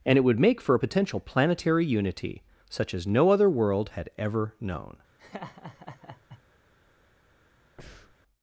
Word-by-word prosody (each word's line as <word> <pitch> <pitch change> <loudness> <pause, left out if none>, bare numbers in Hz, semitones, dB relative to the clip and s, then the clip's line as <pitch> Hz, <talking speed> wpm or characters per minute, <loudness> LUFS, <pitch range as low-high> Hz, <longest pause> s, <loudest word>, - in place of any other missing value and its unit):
And 130 +1 +5
it 135 - +5
would 125 -3 +3
make 235 +3 +4
for - - +2
a - - +1
potential 195 0 -1
planetary 165 +3 +1
unity 105 - -4 0.3
such - - -6
as 90 0 -7
no 135 - +4
other 200 0 +5
world 105 - -1
had - - -11
ever 110 +1 -4
known. 95 -6 -10
125 Hz, 120 wpm, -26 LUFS, 105-170 Hz, 0.3 s, And